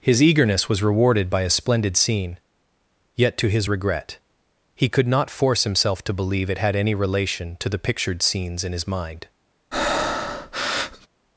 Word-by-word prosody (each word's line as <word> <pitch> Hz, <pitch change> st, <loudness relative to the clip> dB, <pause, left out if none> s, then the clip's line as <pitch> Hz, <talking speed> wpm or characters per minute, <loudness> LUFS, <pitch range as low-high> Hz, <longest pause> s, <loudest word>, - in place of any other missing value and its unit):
His 125 Hz, 0 st, +4 dB
eagerness 145 Hz, -, +5 dB
was 105 Hz, -3 st, 0 dB
rewarded 105 Hz, -2 st, +3 dB
by 95 Hz, 0 st, 0 dB
a 90 Hz, -, -2 dB
splendid 100 Hz, +2 st, +2 dB
scene, 95 Hz, -4 st, +2 dB, 0.8 s
yet 120 Hz, 0 st, +2 dB
to 115 Hz, -, +1 dB
his 105 Hz, -1 st, 0 dB
regret 100 Hz, -2 st, -3 dB, 0.5 s
he 135 Hz, -, +1 dB
could 125 Hz, +1 st, +1 dB
not 130 Hz, +3 st, +2 dB
force 125 Hz, -6 st, +2 dB
himself 95 Hz, -2 st, +1 dB
to 110 Hz, -, -3 dB
believe 95 Hz, 0 st, -3 dB
it 95 Hz, -, -2 dB
had 100 Hz, 0 st, 0 dB
any 105 Hz, +1 st, +1 dB
relation 95 Hz, -3 st, -2 dB
to -, -, -3 dB
the -, -, -4 dB
pictured 95 Hz, -1 st, -3 dB
scenes 90 Hz, -3 st, 0 dB
in 95 Hz, -, -6 dB
his 85 Hz, -2 st, -5 dB
mind. 85 Hz, -4 st, -7 dB
100 Hz, 160 wpm, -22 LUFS, 95-115 Hz, 0.8 s, eagerness